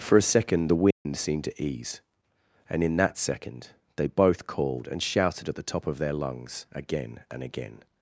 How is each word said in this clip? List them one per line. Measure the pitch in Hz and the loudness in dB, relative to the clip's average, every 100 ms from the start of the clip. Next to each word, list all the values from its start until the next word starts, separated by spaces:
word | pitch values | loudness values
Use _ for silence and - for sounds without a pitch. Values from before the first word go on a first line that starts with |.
For | - 107 | 6 6
a | - | 6
second | 113 - 87 82 | 2 2 0 4
the | |
wind | 85 98 98 73 69 | 6 6 4 -4 -6
seemed | - 76 | -2 -2
to | - - | -4 -4
ease, | 76 62 58 - _ _ _ _ _ _ _ | -6 -4 -10 -14 _ _ _ _ _ _ _
and | 82 | 0
in | 85 82 | 2 2
that | 95 - | 2 0
second | - 69 - 60 - _ _ | -4 -4 -6 -14 -18 _ _
they | - | -4
both | 73 - 95 85 - | 0 6 4 4 -4
called | - 69 64 - | -2 -2 -2 -6
and | 85 | -6
shouted | - 104 92 - 82 | -2 2 2 0 -8
at | 87 | -6
the | - | -4
top | 85 85 | -4 -4
of | 69 | -2
their | 76 | -2
lungs | 73 69 62 60 - - | -2 -4 -6 -12 -14 -12
again | 73 69 78 58 58 - | -12 -4 -4 -4 -12 -12
and | 62 | -10
again. | 64 65 55 55 _ _ | -8 -8 -10 -14 _ _